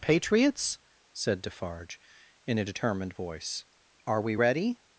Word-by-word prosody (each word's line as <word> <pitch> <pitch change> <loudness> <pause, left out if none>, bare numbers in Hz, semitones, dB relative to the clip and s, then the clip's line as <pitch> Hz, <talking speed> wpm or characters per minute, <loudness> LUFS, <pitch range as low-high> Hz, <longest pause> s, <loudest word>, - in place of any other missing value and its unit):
"Patriots!" 215 - +4 0.3
said - - 0
Defarge, 85 -2 -9 0.5
in 120 - 0
a 105 - +1
determined 100 -2 -2
voice, 85 -4 -6 0.4
"are 110 -1 +2
we 110 0 -1
ready?" 145 - +3
110 Hz, 120 wpm, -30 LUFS, 95-155 Hz, 0.5 s, Patriots